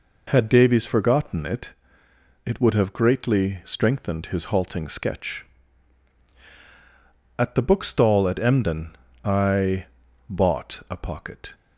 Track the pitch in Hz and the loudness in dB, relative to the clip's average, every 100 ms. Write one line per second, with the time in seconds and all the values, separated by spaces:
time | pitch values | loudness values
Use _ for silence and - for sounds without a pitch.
0 | _ _ - 135 110 120 123 120 - 117 | _ _ 0 0 4 6 6 4 2 0
1 | 117 139 - 165 76 117 - _ _ _ | 2 0 -2 -6 -6 -8 -10 _ _ _
2 | _ _ _ _ - 117 117 104 95 - | _ _ _ _ -10 0 2 2 -2 2
3 | 113 131 - 104 95 95 - - 110 135 | 2 2 0 0 0 -4 -10 0 0 0
4 | - 82 - 92 - 98 90 87 78 - | -4 -8 -4 -6 0 -2 -2 -6 -6 -4
5 | - - - - - _ _ _ _ _ | -6 -6 -12 -14 -16 _ _ _ _ _
6 | _ _ _ _ - - - - - _ | _ _ _ _ -20 -20 -20 -20 -20 _
7 | _ _ _ - 123 - 127 196 - - | _ _ _ -4 -2 -2 0 0 0 2
8 | 113 101 95 90 113 135 98 80 82 - | 4 4 2 0 0 2 0 -4 -8 -16
9 | _ _ 104 98 98 98 95 95 - _ | _ _ -2 0 2 2 0 -2 -6 _
10 | _ _ - 92 92 71 - - - 90 | _ _ -12 0 2 2 -6 -14 -10 -10
11 | - 76 - - - - _ | -8 -10 -12 -16 -20 -20 _